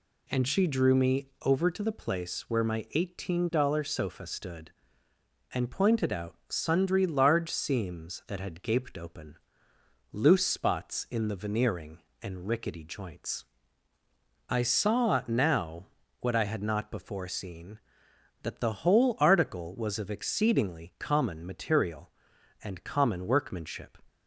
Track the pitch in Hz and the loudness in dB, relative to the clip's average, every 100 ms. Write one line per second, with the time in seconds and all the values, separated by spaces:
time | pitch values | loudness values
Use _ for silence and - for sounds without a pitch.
0 | _ _ _ 131 127 - 180 131 131 131 | _ _ _ 0 2 2 2 4 6 6
1 | 131 135 - _ 135 135 170 170 202 214 | 4 2 -4 _ 0 2 2 0 -4 -2
2 | - 92 90 - - 113 113 113 - 156 | -4 -2 -4 -8 0 2 2 0 -2 -2
3 | 175 - - 175 175 156 143 151 143 - | -2 -6 -2 0 2 2 2 2 -2 -2
4 | 98 - 90 - 95 85 80 _ _ _ | -4 -4 -10 -10 -10 -10 -14 _ _ _
5 | _ _ _ _ _ 127 123 - 202 226 | _ _ _ _ _ -4 -4 2 4 4
6 | 151 90 85 - _ - - 170 190 190 | 2 -2 -6 -12 _ -6 0 2 2 2
7 | 185 139 135 165 165 - - 131 95 87 | 2 4 4 4 0 -6 0 0 0 -6
8 | 82 - - 95 95 82 - 120 127 82 | -10 -14 -8 -6 -6 -6 0 0 -2 -10
9 | 85 - 78 76 _ _ _ _ _ _ | -10 -12 -16 -18 _ _ _ _ _ _
10 | _ 104 131 185 - - 107 87 - - | _ 2 6 6 2 0 0 0 -4 -10
11 | - 120 107 98 104 107 123 90 78 80 | -6 -4 -2 -2 -2 2 2 0 -8 -16
12 | _ _ 101 92 95 117 107 82 80 - | _ _ -8 -6 -4 -2 -4 -8 -12 -10
13 | 90 80 - - - _ _ _ _ _ | -10 -10 -10 -10 -12 _ _ _ _ _
14 | _ _ _ _ - 123 120 - 208 240 | _ _ _ _ -4 -2 0 0 2 2
15 | 233 135 117 117 151 131 80 82 - _ | 2 0 0 2 2 2 -2 -8 -14 _
16 | _ _ 123 113 101 107 107 107 - 95 | _ _ 0 0 0 -2 0 -2 -2 -10
17 | - 98 90 - 92 82 87 107 _ _ | -8 -8 -6 -8 -8 -12 -14 -16 _ _
18 | _ _ _ _ 120 - 117 101 165 208 | _ _ _ _ -8 -2 -4 0 4 6
19 | 254 226 151 185 139 92 85 104 110 98 | 4 4 6 6 4 -2 -6 -4 -2 -2
20 | 98 104 - - 220 180 101 82 85 _ | -4 -6 -6 0 2 4 0 -6 -14 _
21 | - 147 120 80 87 95 - 156 92 73 | -2 0 0 -2 -8 -10 0 0 0 -4
22 | 85 _ _ _ _ _ 107 95 - - | -16 _ _ _ _ _ -10 -8 -4 0
23 | 135 90 92 135 - 90 80 - 78 - | 2 0 0 0 0 -8 -8 -12 -14 -20
24 | - _ | -20 _